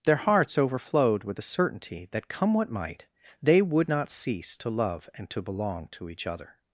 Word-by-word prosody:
Their 155 - +5
hearts 195 0 +3
overflowed 130 -5 +2
with 100 0 -8
the - - -10
certainty 90 - -1
that 110 - -6
come 195 +4 +1
what 220 0 0
might, - - -8 0.3
they 160 +7 +7
would 165 -4 +1
not 145 -2 -1
cease 100 -9 +1
to 120 - -6
love 110 -9 -3
and - - -14
to - - -5
belong 95 -5 -6
to 90 - -13
each 85 - -9
other. 85 0 -10
130 Hz, 195 wpm, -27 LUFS, 95-160 Hz, 0.3 s, they